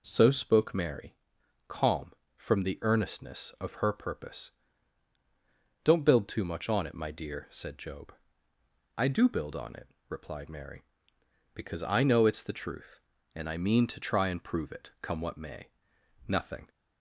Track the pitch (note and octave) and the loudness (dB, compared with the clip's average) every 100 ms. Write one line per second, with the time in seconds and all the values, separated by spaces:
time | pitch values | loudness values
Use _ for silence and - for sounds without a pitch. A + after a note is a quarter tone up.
0 | - - A#2 C#3 - A2 - F#2+ E2+ C2+ | 2 6 6 6 4 4 4 -4 -4 -6
1 | - _ _ _ _ _ _ - C3 D#2+ | -14 _ _ _ _ _ _ 2 2 2
2 | E2+ _ _ _ - G2 F#2+ - A2 A2 | -4 _ _ _ 0 2 2 -2 2 2
3 | G2+ - B1+ C2 - - F#2 - G#2+ - | 0 -4 -6 -6 -6 -6 -12 -2 -2 -2
4 | - - - - - _ _ _ _ _ | -8 -10 -10 -10 -10 _ _ _ _ _
5 | _ _ _ _ _ _ _ _ - E3+ | _ _ _ _ _ _ _ _ 4 6
6 | D3 B2 G2 - F2+ E2 - G#2+ E2+ - | 6 6 4 -4 -4 -4 0 0 -2 -6
7 | D#2 D2+ D#2 D2 - - D#2+ C#2+ - D2 | -8 -6 -8 -8 -8 -6 -6 -8 -12 -12
8 | C#2 - _ _ _ _ _ _ _ - | -14 -20 _ _ _ _ _ _ _ -2
9 | C3 C#3 A#3+ - D2+ D2+ A1+ - - _ | 0 2 2 2 -4 -8 -10 -14 -18 _
10 | _ D#2 - D2+ D2 D#2 C#2 - _ _ | _ -12 -10 -10 -10 -12 -12 -16 _ _
11 | _ _ _ _ _ - - E2+ D#2+ G#2+ | _ _ _ _ _ -14 -8 -6 0 2
12 | C3 A#2 A2 - - - - - - - | 4 6 6 4 -4 -6 -8 -10 -14 -20
13 | _ _ _ D#2+ D#2 E2 F#2+ A#2 A#2+ - | _ _ _ -10 -6 -2 2 4 2 -2
14 | - G#2 F#2+ F2 - E2 D2+ - - _ | -2 0 0 -2 -4 -4 -4 -10 -16 _
15 | - E2 E2 - D2+ - - _ _ _ | -6 -4 -4 -6 -12 -14 -18 _ _ _
16 | _ _ - F#2+ - - - _ _ _ | _ _ -2 -2 -2 -14 -14 _ _ _